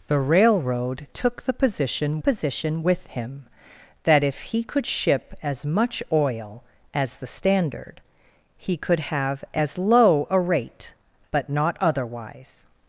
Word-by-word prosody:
The 145 -1 +2
railroad 140 - +2
took 245 -1 -2
the 255 - -1
position 155 - -1
position 160 - -1
with 180 +1 +1
him 130 +2 -9 0.6
that 150 -3 +6
if 140 -1 -2
he 230 0 -3
could 280 +4 -3
ship - - +1
as 145 -1 -5
much 220 +10 0
oil 120 -6 -1 0.3
as 135 -4 -1
the 130 - -11
Standard 190 0 -1 0.6
he 185 - -3
could 170 +1 0
have 140 -2 -3
as 150 +1 -1
low 200 -6 +5
a 190 - +4
rate, 175 -9 -2 0.4
but - - -1
not 150 +4 0
otherwise. 130 - -4
150 Hz, 135 wpm, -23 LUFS, 135-185 Hz, 0.6 s, that